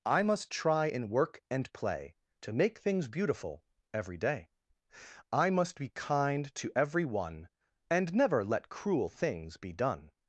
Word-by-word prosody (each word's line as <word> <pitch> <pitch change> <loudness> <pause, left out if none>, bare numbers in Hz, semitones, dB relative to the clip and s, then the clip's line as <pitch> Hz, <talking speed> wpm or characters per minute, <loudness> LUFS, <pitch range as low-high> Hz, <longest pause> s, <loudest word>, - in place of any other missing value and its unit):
I 190 - +5
must 210 -1 +2
try 155 -1 +3
in 125 -7 -2
work 120 - +1
and 130 0 -2
play 70 - -5 0.3
To 105 - -8
make 215 - +3
things 190 - 0
beautiful 190 - -3 0.3
every 95 -5 -5
day. - - -1 0.8
I 180 - +5
must 180 -1 +2
be 135 -4 -6
kind 140 0 0
to - - -4
every 170 +4 +3
one 90 - -5 0.4
And 175 +1 +3
never 270 - +5
let 110 +3 -1
cruel - - 0
things 80 -1 -4
be 95 -2 -10
done. 75 -1 -2
140 Hz, 160 wpm, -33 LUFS, -, 0.8 s, I